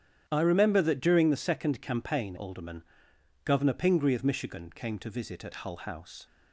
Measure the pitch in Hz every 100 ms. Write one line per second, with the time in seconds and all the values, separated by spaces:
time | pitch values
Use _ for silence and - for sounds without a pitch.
0 | _ _ _ 151 170 175 214 202 160 135
1 | 165 175 160 143 - 156 151 127 - 120
2 | - 147 101 90 95 95 85 85 _ _
3 | _ _ _ _ - 139 139 123 180 175
4 | 139 120 131 - - 87 87 - 117 107
5 | 117 110 110 87 104 - 98 87 - 82
6 | - - - _ _